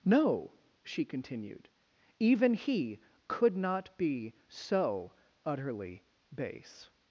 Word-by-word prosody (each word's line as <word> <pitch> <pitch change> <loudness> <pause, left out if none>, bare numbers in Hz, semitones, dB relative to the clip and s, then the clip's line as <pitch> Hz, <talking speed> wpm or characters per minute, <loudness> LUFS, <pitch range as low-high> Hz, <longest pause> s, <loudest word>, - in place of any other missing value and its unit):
"'No,' 260 +10 +5 0.3
she 320 - -2
continued, 130 - -9 0.5
'even 245 +2 +7
he 205 - -1 0.3
could 235 -5 +4
not 190 0 -2
be 130 - -1
so 100 - -1 0.3
utterly 115 - -5 0.3
base. - - -9
170 Hz, 95 wpm, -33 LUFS, -, 0.5 s, even